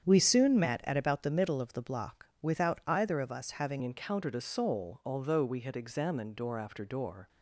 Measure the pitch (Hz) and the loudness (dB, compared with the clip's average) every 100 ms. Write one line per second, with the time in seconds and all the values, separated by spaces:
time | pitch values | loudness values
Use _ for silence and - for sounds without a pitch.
0 | 175 190 - 247 277 247 170 117 - 139 | 8 8 8 6 6 6 4 0 0 0
1 | 143 143 147 160 185 139 120 - 117 127 | 2 0 0 2 2 0 -4 -8 -6 -6
2 | 107 - - _ 151 160 170 - - 170 | -6 -12 -20 _ -4 2 0 0 0 0
3 | 214 156 127 127 - - 143 139 123 127 | 2 -2 -2 -6 -10 -6 -4 -2 -6 -6
4 | - 202 156 120 - - 233 110 87 113 | -6 -4 -2 -6 -6 -2 0 -2 -4 -10
5 | 131 135 135 160 127 127 123 127 113 - | -6 -4 0 0 0 -2 -6 -8 -6 -4
6 | 160 147 107 107 120 117 107 - 101 131 | -2 -2 -6 -6 -6 -4 -6 -10 -8 -6
7 | 113 95 - _ | -6 -8 -18 _